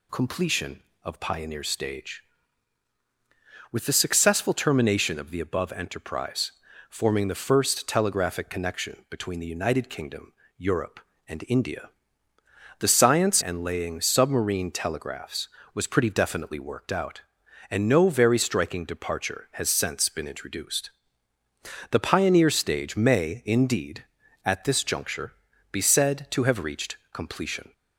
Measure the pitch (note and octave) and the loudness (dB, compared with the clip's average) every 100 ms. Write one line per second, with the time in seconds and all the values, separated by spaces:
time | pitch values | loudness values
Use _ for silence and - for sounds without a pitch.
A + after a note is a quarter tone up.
0 | _ - B2+ - F3 - C#2 C#2 _ _ | _ -2 -2 0 0 0 -2 -10 _ _
1 | - - - E2 D#2 D2+ C#2+ - C2+ C2+ | -10 -8 -6 -4 -4 -6 -6 -4 -6 -8
2 | - - _ _ _ _ _ _ _ _ | -12 -16 _ _ _ _ _ _ _ _
3 | _ _ _ _ _ - - A#2 - - | _ _ _ _ _ -20 -6 -4 0 0
4 | - - G#3 G3+ - - D#3 C3+ A2+ G2+ | 2 4 4 4 0 0 4 4 4 4
5 | - D2+ C#2+ E2+ D#2 F#2 F#2 - F2 D#2+ | 0 -4 -6 -6 -4 -4 -4 -6 -10 -10
6 | - C2+ C2+ - - _ _ - - - | -6 -6 -6 -6 -8 _ _ -20 -20 0
7 | A2+ G#2+ G2 F2+ - C3+ C3 - - A#2 | 2 2 0 -4 2 2 4 -4 0 0
8 | G#2+ F#2+ F2+ - F2 G2 F2+ - - - | 2 0 -2 -2 -8 -4 -4 -4 -10 -10
9 | _ - - F2 E2 E2 G2+ C3 A#2+ - | _ -12 -8 -6 -6 -4 0 0 -2 -10
10 | C#2+ C#2+ - _ _ _ F2+ F2 D2 - | -10 -12 -16 _ _ _ 0 0 -2 -14
11 | _ _ - D#2+ G2+ B2 G#2+ C#2+ - _ | _ _ -12 -12 0 0 0 -8 -14 _
12 | _ _ _ _ _ _ - - G#2 - | _ _ _ _ _ _ -20 -4 2 6
13 | B2 D#3 F#3+ - F2+ F2 F2 F2+ E2+ E2 | 8 6 4 2 0 -4 -2 -2 -4 -4
14 | - - C3+ C3+ G#2 G2 F2+ - E2+ D#2+ | 0 2 4 2 2 0 -2 -4 -4 -4
15 | - C2+ - - - - - G#2+ - D3+ | -8 -10 -8 -10 -10 -14 -10 -8 -2 0
16 | A#2 G2+ F#2 F2+ D2+ D2+ C#2 B1+ - F#2 | 0 0 0 -2 -8 -10 -10 -12 -6 -6
17 | C#2+ - _ _ _ - - G2+ G#2 D3 | -6 -12 _ _ _ -20 -6 -2 4 6
18 | F#3+ B2+ A#2 A#2+ - G2+ E2+ F2+ D#2+ - | 4 6 6 6 2 0 0 -2 -6 -8
19 | - D#2+ - - - - E2+ - F2 C#2+ | -6 -6 -6 -10 -14 -6 -2 0 -2 -2
20 | - - D2 C#2 C#2 E2 - - - _ | -4 -4 -8 -10 -10 -12 -6 -8 -8 _
21 | _ _ _ _ _ _ - - - - | _ _ _ _ _ _ -18 -16 -2 0
22 | - F3+ G3 F3+ D#3+ - - D2 D2 G2+ | 2 4 6 6 6 2 -2 -2 -2 2
23 | A#2+ A#2 D#2 F2 - A2+ C3 G#2 C#2+ - | 4 4 0 -6 0 2 2 0 -4 -14
24 | - _ _ _ - F#2+ - C3 - D2 | -20 _ _ _ -2 -2 0 -2 -2 -6
25 | C#2 - D2 _ _ _ _ G2 - - | -6 -10 -10 _ _ _ _ -2 4 4
26 | C#3+ C#3+ C#3+ - B2 A2+ D#2 C#2+ - - | 4 0 -4 0 2 0 -4 -8 -10 -12
27 | _ - E2 - D#2 - - _ _ | _ -10 -10 -8 -8 -8 -12 _ _